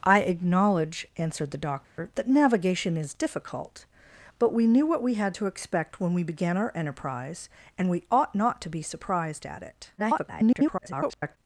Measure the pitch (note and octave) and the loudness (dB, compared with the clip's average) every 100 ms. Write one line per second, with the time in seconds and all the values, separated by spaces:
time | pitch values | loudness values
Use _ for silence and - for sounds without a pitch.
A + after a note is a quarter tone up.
0 | F#3 G3+ F#3 F3 F3+ F3+ G#3 F3+ D#3+ - | 6 4 4 0 2 4 4 2 0 -6
1 | - - D#3+ - C#3+ D3 D3+ C3+ _ - | -12 -6 -6 -4 -6 -4 -6 -6 _ -12
2 | E3+ - B3 C#4 C#4 A3+ F3+ F3+ F#3+ E3 | -8 -6 4 6 6 4 2 0 0 -2
3 | D3+ - D#4+ - - B2 D3 - - _ | -4 -6 -6 -6 -8 -10 -10 -16 -20 _
4 | - - - _ A#3 A3+ A3+ A#3+ D#4 D#4+ | -20 -20 -20 _ 0 4 6 6 4 0
5 | B3 G#3+ G3+ - G3+ - - F3+ D#3 - | 0 0 -2 -2 -6 -6 -4 -2 -2 -4
6 | F3 F3 E3 D#3 F3 F3+ A3+ E3+ D3+ - | 0 0 -2 -2 -2 0 -2 -4 -6 -6
7 | D3 B2 C3 F3 - - - - F#3 F3 | -8 -8 -10 -12 -16 -20 -18 -2 0 0
8 | _ B3 D4+ G3 A#3 - E3 D#3+ D#3 - | _ 2 2 0 0 -2 -8 -8 -10 -12
9 | - F3+ D#3+ D3+ - - - _ - - | -4 -2 -2 -8 -12 -12 -14 _ -20 -4
10 | G#3+ - - - A3 B3+ D4 - - - | 0 0 -2 2 2 4 2 0 -6 -4
11 | C#4+ - C#3+ _ | -4 -4 -10 _